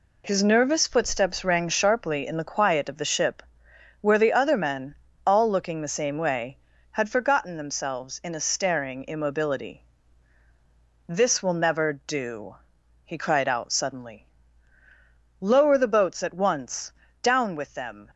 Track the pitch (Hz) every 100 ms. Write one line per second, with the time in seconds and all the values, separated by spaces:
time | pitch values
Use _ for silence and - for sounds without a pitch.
0 | _ _ - 196 208 220 262 320 - 247
1 | 220 - 185 - 185 170 170 - 202 226
2 | 170 147 127 160 160 - 208 156 139 143
3 | 190 - 151 - - _ _ - - _
4 | 208 214 214 - 277 254 151 135 135 -
5 | _ _ - 202 226 190 - 160 147 -
6 | 147 147 160 127 120 - _ _ _ -
7 | 214 254 240 277 180 165 147 - 143 127
8 | 131 - 175 160 - - 190 160 135 131
9 | 131 156 151 143 151 131 107 - _ _
10 | _ _ _ _ _ _ _ _ _ _
11 | - 170 247 - 190 170 165 156 156 143
12 | - 147 120 113 98 - _ _ _ _
13 | _ 160 - 151 135 120 - - 135 131
14 | 120 104 _ _ _ _ _ _ _ _
15 | _ _ _ _ 190 262 302 277 247 214
16 | 180 - 180 170 196 156 123 - - _
17 | _ _ 233 254 220 156 139 - 123 104
18 | 101